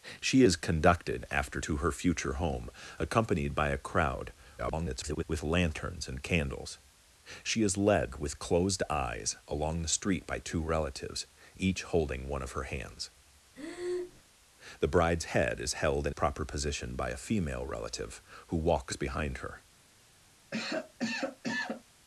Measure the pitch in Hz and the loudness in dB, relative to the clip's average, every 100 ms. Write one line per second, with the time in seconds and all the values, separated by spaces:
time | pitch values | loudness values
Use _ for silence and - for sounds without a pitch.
0 | - - - 131 120 85 - 80 85 98 | -14 -4 4 8 8 8 2 6 6 6
1 | - 62 - 71 67 67 - 73 80 - | 0 -6 -2 -2 -2 -4 -2 0 0 2
2 | 90 82 71 67 85 64 55 - - - | 0 2 -2 -2 -2 -2 -6 -14 -18 -8
3 | - 117 113 92 71 71 73 69 - 95 | 2 2 2 0 0 0 0 0 0 2
4 | 73 - - - - - - 80 82 - | 2 -2 -8 -14 -18 -6 -4 -2 -2 -4
5 | - - 80 78 78 87 85 76 - - | -4 -4 -2 -2 2 4 2 0 -8 -8
6 | - 64 - 87 71 - - - - _ | -8 -8 0 0 0 -6 -10 -14 -20 _
7 | _ - - - - 113 104 95 101 95 | _ -20 -18 -8 -2 2 2 6 6 6
8 | 62 - 73 - - 87 95 95 - 73 | 4 -4 -6 -6 2 4 4 2 0 0
9 | 62 57 52 - - 73 76 82 80 - | -2 -4 -6 -6 -6 -2 0 0 0 0
10 | 104 92 - 62 - 85 78 80 73 - | 2 -2 -2 -8 -2 -2 0 0 0 -4
11 | - - - - - - 95 90 - 87 | -8 -8 -10 -16 -20 0 0 0 2 2
12 | 73 64 65 69 64 - 64 71 50 - | 2 -2 -4 -4 -4 -6 -6 -6 -8 -10
13 | - - - - - 247 311 359 359 359 | -14 -14 -20 -20 -20 -14 -12 -6 -4 -4
14 | 359 - - _ _ - - - 78 87 | -6 -14 -20 _ _ -20 -20 -4 2 4
15 | 82 85 - 117 64 53 60 - 80 71 | 4 2 0 0 2 0 -4 0 2 2
16 | 71 - 78 67 73 73 73 71 64 62 | -2 0 -2 -2 -6 -4 -4 -4 -6 -4
17 | 64 62 - 110 78 62 62 57 55 - | -4 -6 -2 -2 0 -4 -6 -6 -6 -8
18 | 55 - - - - 85 80 78 - - | -8 -12 -18 -20 -4 0 4 2 0 -4
19 | 67 69 76 65 - - - - - - | -4 -2 -2 -4 -10 -12 -20 -20 -20 -20
20 | - - - - - 226 - 320 - - | -20 -20 -20 -20 -10 -8 -4 -6 -6 -6
21 | 226 880 - - - 932 - - - - | -4 -2 -4 -4 -4 -2 -4 -8 -12 -20